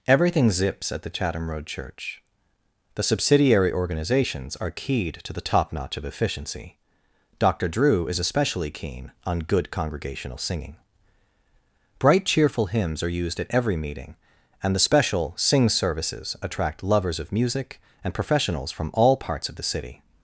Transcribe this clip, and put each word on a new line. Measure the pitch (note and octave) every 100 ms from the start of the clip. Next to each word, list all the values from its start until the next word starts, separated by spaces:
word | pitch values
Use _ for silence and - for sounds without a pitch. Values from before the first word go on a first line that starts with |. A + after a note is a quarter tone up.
| -
Everything | C3+ F3 E3+ A#2+
zips | F2+ F#2+ - -
at | D#2+
the | -
Chatham | - F2+ E2 E2
Road | D#2 D2+
Church. | - C2 - - - _ _ _ _ _ _ _
The | -
subsidiary | - A2 - C#3+ C#3 G#2+ F#2
organizations | F2+ F2+ D#2+ D#2+ C3 C3 C#2 C2
are | - F2
keyed | - - B2+ E2+ -
to | -
the | D#2+
top | - G2 E2
notch | D#2+ C2 -
of | C#2+
efficiency. | - A2 - D2+ - A1+ _ _ _ _ _ _ _
Doctor | G2 - F2
Drew | F#2 C#3+ G2 D#2
is | E2+
especially | E2 D3 C#3+ G2 D2+
keen | - D#2 B1+ C2 _ -
on | E2+
good | D#2+ G2 D#2
congregational | - D#2 D2 C#2 C2+ C2 B1+
singing. | - E2+ C2+ D#2 _ _ _ _ _ _ _ _ _ _ _ _
Bright | C3 F#3
cheerful | F#3+ - D3+ - G2
hymns | A2 E2+ D#2
are | E2+
used | F2 E2+ -
at | E2+
every | B2 A#2+ E2
meeting, | D2+ D2 C#2+ - _ _ _ _
and | G2
the | F#2+
special | - D3 C3 F#2 D2+ -
Sing | - C#3+ A#2
Services | - F#2 D#2+ - A1+ - -
attract | F2 - E2+ -
lovers | F#2 G#2 F#2 E2
of | E2+
music | G#2 B2 C3+ - - _ _
and | F#2+
professionals | - - D3 - D#2+ C#2
from | - D#2+
all | - A#2+ C3+
parts | - D2 -
of | E2
the |
city. | - E2 B1 - _ _